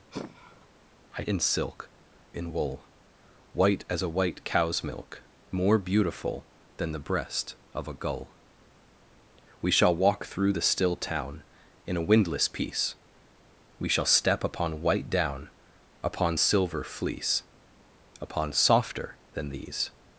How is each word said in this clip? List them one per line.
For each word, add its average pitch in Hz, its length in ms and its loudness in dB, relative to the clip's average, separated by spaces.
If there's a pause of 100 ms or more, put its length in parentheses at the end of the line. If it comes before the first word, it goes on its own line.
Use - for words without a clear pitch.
(1200)
I - 60 -6
in 101 180 -2
silk, - 500 -2 (420)
In 85 220 -6
wool, 73 340 -2 (640)
White 95 360 4
as 87 140 -2
a 87 60 -2
white 92 360 0
cow's 85 380 2
milk, - 400 -8 (280)
More 98 280 4
beautiful 95 680 0 (300)
Than 82 140 -2
the 76 80 -4
breast - 560 -4 (180)
of 76 140 -4
a 76 60 -6
gull. 69 420 -6 (1300)
We 90 100 2
shall 90 240 6
walk 95 300 2
through 98 280 0
the 90 80 0
still 90 360 0
town 76 460 -6 (420)
In 90 120 -2
a 82 60 0
windless 87 460 4
peace; - 460 -4 (840)
We 87 100 -4
shall - 160 0
step - 380 2
upon 80 380 -2
white - 280 2
down, 76 400 0 (540)
Upon 85 340 0
silver 87 480 2
fleece, - 600 -4 (800)
Upon 76 320 -4
softer - 680 2 (140)
than 73 180 -4
these. - 400 -8 (280)